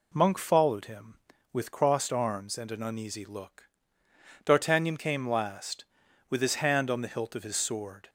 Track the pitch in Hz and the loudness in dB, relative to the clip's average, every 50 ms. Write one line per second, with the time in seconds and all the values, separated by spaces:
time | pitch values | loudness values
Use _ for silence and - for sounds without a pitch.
0 | _ _ - 151 165 196 190 - - - 165 160 156 147 113 101 - - 110 104 | _ _ 2 4 4 4 4 -2 0 4 6 6 6 6 2 -2 -8 -12 -16 -16
1 | 110 113 110 _ _ _ _ _ _ _ - 123 113 - - - 147 143 143 139 | -16 -20 -20 _ _ _ _ _ _ _ -4 -4 -4 -4 0 2 4 4 4 2
2 | - - 139 123 120 110 104 98 98 104 - - 117 110 113 107 113 113 110 113 | 0 -2 -2 0 0 0 -2 -4 -8 -8 -10 -10 -8 -8 -8 -6 -6 -6 -6 -6
3 | 110 107 101 110 98 98 104 101 95 - _ - - _ _ _ _ _ _ _ | -8 -8 -10 -10 -10 -10 -10 -10 -10 -12 _ -20 -20 _ _ _ _ _ _ _
4 | _ _ _ _ - - - - _ - 147 143 - - 160 160 160 165 160 147 | _ _ _ _ -20 -20 -20 -8 _ 4 4 4 6 2 2 2 2 0 -4 -2
5 | - 156 147 139 127 120 117 113 107 101 98 95 - - - - - _ _ _ | -2 -2 -2 -2 0 0 0 0 0 -2 -8 -12 -12 -12 -12 -12 -14 _ _ _
6 | _ _ _ _ _ _ 131 123 131 123 - - 156 147 143 139 135 127 123 123 | _ _ _ _ _ _ 0 0 2 0 0 0 2 2 2 2 2 0 -2 -4
7 | 120 110 - 120 113 - - 117 98 107 101 - - - 117 107 104 98 95 101 | -4 -6 -6 -6 -6 -6 -8 -10 -8 -6 -4 -4 -2 -2 -4 -6 -6 -10 -12 -16
8 | - - | -20 -20